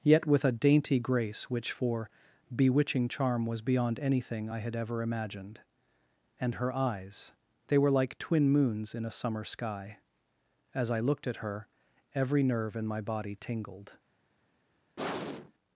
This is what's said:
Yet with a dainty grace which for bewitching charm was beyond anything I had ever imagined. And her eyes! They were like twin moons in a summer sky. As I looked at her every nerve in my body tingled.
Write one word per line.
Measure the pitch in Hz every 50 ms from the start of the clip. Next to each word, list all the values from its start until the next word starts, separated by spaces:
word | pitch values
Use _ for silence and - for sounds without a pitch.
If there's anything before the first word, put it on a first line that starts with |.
| _
Yet | 147 151 160 -
with | 151 147 139 -
a | 131
dainty | 120 113 - 143 147 151 143 - 139 123
grace | 117 - 127 123 113 104 104 - - -
which | 127 120 117 -
for | - - 131 120 117 113 113 - _ _ _ _ _ _ _ _ 123
bewitching | 117 135 131 127 143 143 - - 131 123
charm | 117 - - 139 127 123 117 113
was | 117 117 113
beyond | 110 127 127 127 120 117 117 -
anything | 147 135 135 127 120 - 117 110 107
I | 110 110 113
had | 104 117 113
ever | 117 117 107 120 113
imagined. | 113 113 117 113 110 101 - 101 95 101 110 - _ _ _ _ _ _ _ _ _ _ _ _ _ _ _ _
And | 131 123 113
her | 95 123 127
eyes! | 120 135 135 127 107 95 92 98 101 - - - _ _ _ _ _ _ _
They | - 147
were | 143 139 143
like | 139 135 131 127 -
twin | _ - - 170 156 147 139
moons | 139 147 143 123 110 107 107 - -
in | 117 113
a | 113
summer | - - - 120 110 107 107
sky. | - - - 120 110 104 98 98 104 104 _ _ _ _ _ _ _ _ _ _ _ _ _ _ _ _
As | 139 123 113
I | 120 113
looked | 113 135 147 - -
at | 131 113
her | - - 104 101 104 104 _ _ _ _ _ _ _ _ _ _
every | 139 135 127 147 143
nerve | 139 127 123 113 110 110 95
in | 113 110
my | 110 107 107
body | 104 110 110 107 104 101 101 _
tingled. | - - 120 113 104 104 95 101 101 - - _ _ _ _ _ _ _ _ _ _ _ _ _ _ _ _ _ _ _ _ - - - - - - - - - - - _ _ _ _ _